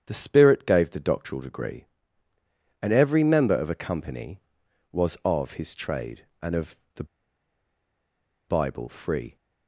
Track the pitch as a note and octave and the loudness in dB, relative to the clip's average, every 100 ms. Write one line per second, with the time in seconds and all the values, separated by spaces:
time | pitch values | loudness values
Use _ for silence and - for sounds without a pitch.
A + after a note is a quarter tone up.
0 | - A2+ - C#3+ C#3+ C3+ - F2+ E2 D#2+ | -6 -4 2 6 6 6 2 2 2 -2
1 | D2 C#2 - C2+ C2 - A1 A#1 _ _ | -4 -4 -4 -10 -10 -10 -10 -10 _ _
2 | _ _ _ _ _ _ _ _ G#2 A2+ | _ _ _ _ _ _ _ _ 2 4
3 | C#3+ D#3 D#3 D#3 B2 D2+ D#2 E2 - E2 | 4 4 4 4 4 0 -2 -6 -6 -6
4 | D2+ B1 A1+ F#2+ _ _ _ _ _ E2+ | -6 -10 -12 -16 _ _ _ _ _ -2
5 | F2 - F#2+ D#2+ C2+ - D2+ - - C#2+ | -2 0 -2 -2 -4 -8 -10 -10 -8 -6
6 | A#1 A1+ _ _ E2+ E2+ D#2 - _ - | -8 -14 _ _ -4 -4 -4 -14 _ -16
7 | - _ _ _ _ _ _ _ _ _ | -16 _ _ _ _ _ _ _ _ _
8 | _ _ _ _ _ E2 C#2 - A#1+ - | _ _ _ _ _ -2 -2 -6 -14 -10
9 | - D2+ A#1 _ _ _ | -6 -4 -6 _ _ _